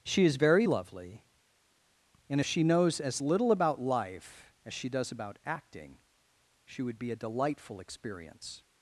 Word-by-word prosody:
She 195 - +4
is 155 -4 +5
very 160 - +6
lovely, 90 - -4 1.1
and 140 0 +1
if 140 - +2
she 165 - +1
knows 170 -1 +4
as 135 -1 -3
little 185 - +3
about 160 - +2
life 95 - -5
as - - -11
she 130 - -6
does 130 -1 -3
about 105 -3 -11
acting, 70 -3 -10 0.7
she - - -10
would 120 -2 -6
be 120 -1 -6
a - - -4
delightful 120 -2 -4
experience. 90 -4 -13
130 Hz, 155 wpm, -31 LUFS, 105-155 Hz, 1.1 s, very